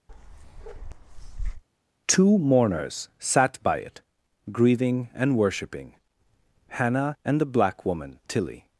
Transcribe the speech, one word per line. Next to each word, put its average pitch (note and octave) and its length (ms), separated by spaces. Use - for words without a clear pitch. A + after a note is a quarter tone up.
Two G3 300
mourners A#2 800
sat - 460
by D#2+ 140
it, - 240
grieving B2 640
and C3 200
worshipping D2+ 600
Hannah C3+ 580
and D3 160
the D#3 40
black A#2 400
woman D2 420
Tilly. D2 400